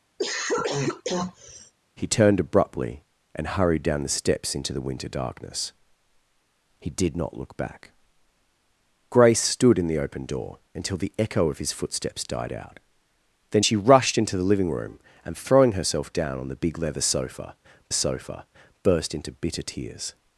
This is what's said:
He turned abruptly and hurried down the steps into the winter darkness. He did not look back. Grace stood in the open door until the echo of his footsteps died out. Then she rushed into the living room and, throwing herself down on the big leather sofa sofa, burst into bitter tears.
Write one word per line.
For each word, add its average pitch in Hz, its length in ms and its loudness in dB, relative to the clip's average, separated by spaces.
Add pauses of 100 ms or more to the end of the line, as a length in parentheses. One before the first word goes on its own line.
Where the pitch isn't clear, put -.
(2000)
He - 80 -4
turned 104 340 6
abruptly 69 600 0 (320)
and 78 140 -6
hurried 85 340 0
down 73 220 -2
the 69 40 -6
steps - 460 -2
into 69 180 -6
the 67 140 -6
winter 65 220 -6
darkness. - 640 -8 (1080)
He 78 120 -8
did 76 240 -2
not 80 200 -4
look 65 220 -12
back. - 320 -10 (1200)
Grace 120 320 8
stood 117 380 4
in 85 80 0
the 80 100 0
open 69 280 -4
door 53 340 -8 (160)
until 87 220 -4
the 95 200 -4
echo 104 320 2
of 69 80 -6
his 73 140 -6
footsteps - 520 -6
died 58 280 -6
out. 50 260 -12 (720)
Then 107 140 4
she 107 160 2
rushed 120 400 6
into 110 200 0
the 90 120 0
living 98 200 2
room 58 300 -6 (260)
and, 82 120 -8
throwing 131 360 6
herself 78 380 -4
down 71 260 -4
on 65 120 -8
the 67 80 -8
big 82 220 -2
leather 76 220 -4
sofa - 540 -4 (360)
sofa, - 540 -4 (380)
burst 85 300 2
into 73 180 -8
bitter 76 300 -6
tears. - 520 -10 (240)